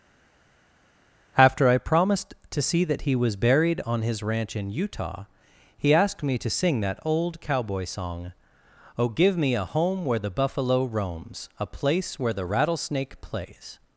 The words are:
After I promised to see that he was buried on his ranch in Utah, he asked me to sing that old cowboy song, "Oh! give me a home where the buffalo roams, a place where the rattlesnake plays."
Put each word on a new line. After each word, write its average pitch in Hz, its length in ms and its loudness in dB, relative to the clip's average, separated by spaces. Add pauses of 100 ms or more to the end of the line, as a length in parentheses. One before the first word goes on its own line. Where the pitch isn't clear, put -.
(1400)
After 131 300 8
I 123 120 6
promised 190 560 0 (160)
to 147 120 -2
see 175 220 0
that 151 180 -2
he 135 120 0
was 120 200 2
buried 147 500 4
on 117 180 -2
his 110 200 -2
ranch 110 320 -2
in 101 160 -4
Utah, 101 540 -6 (520)
he 143 160 4
asked 185 300 2
me 135 160 0
to 117 100 -4
sing 147 300 0
that 98 240 -2
old 165 380 -2
cowboy 101 440 -2
song, 87 480 -8 (640)
"Oh! 120 120 0
give 175 280 2
me 139 160 2
a 101 120 0
home 175 420 -2
where 120 140 0
the 101 100 -4
buffalo 131 560 0
roams, 98 640 -6 (100)
a 104 60 -4
place 160 540 -2
where 117 160 0
the 92 100 -2
rattlesnake 139 760 -2
plays." - 560 -10 (180)